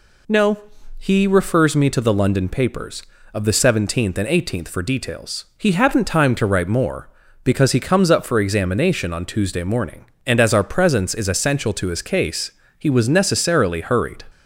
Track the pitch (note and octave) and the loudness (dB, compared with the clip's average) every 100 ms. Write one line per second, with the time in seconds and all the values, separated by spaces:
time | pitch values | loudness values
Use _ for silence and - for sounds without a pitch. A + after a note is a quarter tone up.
0 | _ _ - G#3+ G#3 G#3 - - - - | _ _ 0 2 2 0 -8 -18 -16 -8
1 | - F#3+ G3 F#3+ - E3+ D#3 D3 C#3 C3 | 0 2 4 2 4 2 4 4 2 2
2 | A2+ G2+ G2 G2 F#2 - B2+ - - - | 0 2 2 0 -2 -2 -2 -4 -12 -14
3 | - _ - G#2+ G#2+ G2 C3 A2 G#2 C3+ | -18 _ -12 -4 -2 2 2 2 0 -2
4 | G#2+ F2+ G#2+ F3 F3 F#2 D#2+ F#2+ F2+ C3 | -2 -2 0 -2 -2 -8 -8 -8 -4 -4
5 | - E2 - - - _ G#3+ F3 C4+ C#4+ | -6 -12 -12 -12 -14 _ 0 2 2 2
6 | F#3 E3 C#3+ A2+ G#2 G2 F2 A#2 G2+ C2 | 0 2 2 2 0 0 0 -2 -2 -6
7 | - _ _ - - A#2+ C3+ C3 - F#3+ | -14 _ _ -6 -2 2 2 2 0 2
8 | F3 D#3+ - A#2 G2+ G#2 F#2 G2+ F3 - | 4 2 2 -2 0 0 0 0 0 -2
9 | F2+ E2+ F2 - F#2+ F2+ F2 A#2+ F2 - | -6 -6 -6 -2 -2 -2 -4 -4 -4 -10
10 | - _ - A#2+ A2+ G#2 F#2+ - F3+ B2 | -20 _ -2 2 4 2 0 0 2 2
11 | F#2 - G2 F#2 C#3+ C#3 A2+ G2 F#2 E2+ | -2 -4 -4 -2 -2 -2 -4 -4 -4 -6
12 | - F#3+ E2+ - - _ _ _ D#3 B2 | -4 -2 -2 -6 -10 _ _ _ 0 2
13 | A2+ F3+ G3 A2 - E3 G2 E2 - A#2+ | 4 2 2 -2 0 0 0 -2 -2 -2
14 | C#2+ - - _ | -2 -8 -20 _